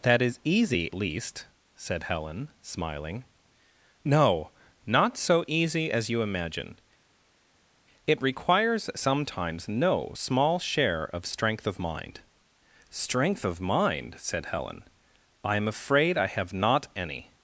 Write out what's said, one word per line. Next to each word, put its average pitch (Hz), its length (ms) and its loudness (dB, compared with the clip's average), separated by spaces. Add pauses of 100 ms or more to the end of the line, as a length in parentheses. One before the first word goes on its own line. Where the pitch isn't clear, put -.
that 120 200 6
is 123 220 0
easy 151 500 2
least," 90 540 -4 (280)
said - 280 -4
Helen, 85 460 -4 (120)
smiling. 80 640 -6 (800)
"No, 131 480 4 (340)
not 156 320 2
so 170 300 2
easy 160 440 0
as 113 180 0
you 117 120 0
imagine; 87 560 -4 (1300)
it 156 160 2
requires 202 720 2
sometimes 98 760 -2
no 117 460 0
small 147 440 2
share 95 480 0
of 87 200 -8
strength 110 400 -2
of 101 120 -2
mind." 80 420 -6 (680)
"Strength - 560 0
of 87 160 -2
mind!" 92 580 0
said - 280 -6
Helen, 57 380 -6 (600)
"I 104 120 0
am 104 120 0
afraid 147 480 2
I 95 120 2
have 95 240 -4
not 107 420 2
any." 82 380 -8 (120)